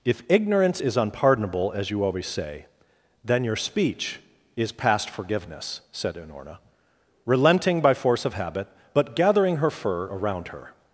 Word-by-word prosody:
"If 120 -1 -1
ignorance 195 -1 +3
is 130 -2 -2
unpardonable, 105 -5 +2
as 100 0 -4
you 105 -1 -2
always 95 -2 -2
say, 75 0 -7 0.6
then 125 +1 +1
your 110 -2 -2
speech - - -2 0.4
is 115 -2 -1
past 105 -2 +1
forgiveness," 105 -2 -7
said - - -5
Unorna, 75 -5 -16 0.7
relenting 165 - +4
by 140 -3 +7
force 125 -3 0
of - - -2
habit, 95 0 -6 0.3
but 145 - +1
gathering 190 0 +4
her 155 +1 +1
fur 90 -7 -4
around 95 -2 -5
her. - - -15
115 Hz, 150 wpm, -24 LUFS, 95-150 Hz, 0.7 s, by